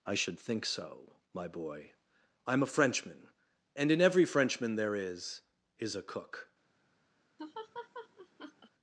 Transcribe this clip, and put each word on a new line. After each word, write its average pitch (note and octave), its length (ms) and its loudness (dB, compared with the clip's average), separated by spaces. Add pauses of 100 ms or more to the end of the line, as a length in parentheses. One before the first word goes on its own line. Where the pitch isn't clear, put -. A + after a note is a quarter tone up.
"I G2 100 0
should F2+ 240 -2
think A2+ 260 -4
so, - 520 -8 (140)
my F2+ 160 -6
boy. D#2 440 -10 (560)
I'm C3 160 4
a C3 80 -2
Frenchman, - 560 2 (480)
and D3 160 2
in D#3+ 80 4
every F3+ 240 8
Frenchman B2 520 2
there G#2+ 200 2
is F2+ 460 -6 (360)
is G#2 160 -4
a F#2+ 80 -6
cook." - 480 -10 (2250)